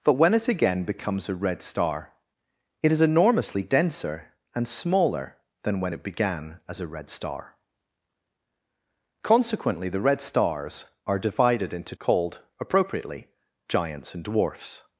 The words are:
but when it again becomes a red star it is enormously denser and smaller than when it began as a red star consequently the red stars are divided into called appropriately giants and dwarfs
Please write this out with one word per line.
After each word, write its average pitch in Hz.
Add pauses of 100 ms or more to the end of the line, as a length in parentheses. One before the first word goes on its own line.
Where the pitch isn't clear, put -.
but 147
when 160
it 226
again 98
becomes 98
a 95
red 90
star 78 (720)
it 156
is 156
enormously 160
denser 131 (260)
and 120
smaller 151 (260)
than 101
when 92
it 80
began 85
as 87
a 87
red 76
star - (1700)
consequently 113
the 95
red 139
stars 78 (200)
are 98
divided 110
into 85
called 87 (180)
appropriately 80 (420)
giants 78
and 85
dwarfs 104 (140)